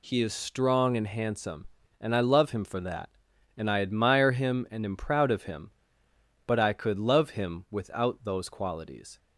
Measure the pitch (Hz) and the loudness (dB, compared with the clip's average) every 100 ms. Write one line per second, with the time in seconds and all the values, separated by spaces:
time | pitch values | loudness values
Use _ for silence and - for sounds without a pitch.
0 | - 123 113 - - - 131 127 127 120 | -2 -2 0 -4 -8 0 2 4 4 2
1 | 107 110 110 104 - 78 98 - _ _ | -2 -2 -4 -4 -8 -10 -14 -18 _ _
2 | 110 120 123 143 147 117 98 95 90 82 | -2 2 4 4 4 -2 -4 -6 -6 -8
3 | - _ _ _ _ - 107 101 98 107 | -10 _ _ _ _ -6 -2 0 0 2
4 | 120 135 135 123 131 127 120 113 107 95 | 4 6 4 2 0 -2 -4 -6 -6 -6
5 | - 147 139 107 - 78 - _ _ _ | -2 2 2 2 -2 -12 -14 _ _ _
6 | _ _ _ _ - 117 107 104 113 101 | _ _ _ _ 0 2 2 2 -2 0
7 | 110 147 151 123 92 85 - 101 - - | 2 2 2 -4 -4 -6 -8 -8 -6 -2
8 | 120 - 107 95 92 - 95 80 76 62 | -2 -2 -4 -4 -6 -6 -6 -6 -10 -16
9 | - - _ | -18 -20 _